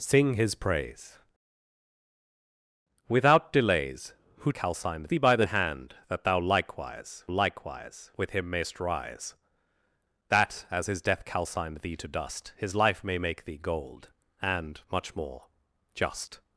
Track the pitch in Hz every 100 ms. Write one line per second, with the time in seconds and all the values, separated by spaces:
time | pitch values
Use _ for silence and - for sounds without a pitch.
0 | - 139 143 123 113 - 98 80 60 -
1 | - - _ _ _ _ _ _ _ _
2 | _ _ _ _ _ _ _ _ _ _
3 | _ 120 135 160 - 143 110 85 69 65
4 | - - _ - 147 - 90 85 92 80
5 | 78 170 131 120 101 104 85 69 64 -
6 | _ 90 95 92 90 95 - - 65 -
7 | - - - 92 196 - - 65 - -
8 | - - 95 98 87 87 82 - 87 80
9 | 58 58 - - _ _ _ _ _ _
10 | _ _ _ 104 101 - - 90 87 95
11 | - 92 - 92 85 - 82 76 85 82
12 | 76 78 71 - - - 104 101 110 95
13 | 98 90 87 82 - 78 85 82 67 62
14 | - _ _ _ 95 92 78 76 _ 92
15 | - - 73 64 - _ _ _ _ -
16 | 90 - - - _